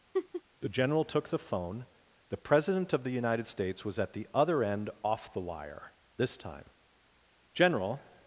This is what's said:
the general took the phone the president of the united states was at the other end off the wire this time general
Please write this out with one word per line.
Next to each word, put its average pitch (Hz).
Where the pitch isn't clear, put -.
the 139
general 135
took 151
the 160
phone 98
the 110
president 180
of 131
the 127
united 117
states 95
was 104
at 98
the 107
other 147
end 104
off 107
the 101
wire 78
this 120
time 76
general 139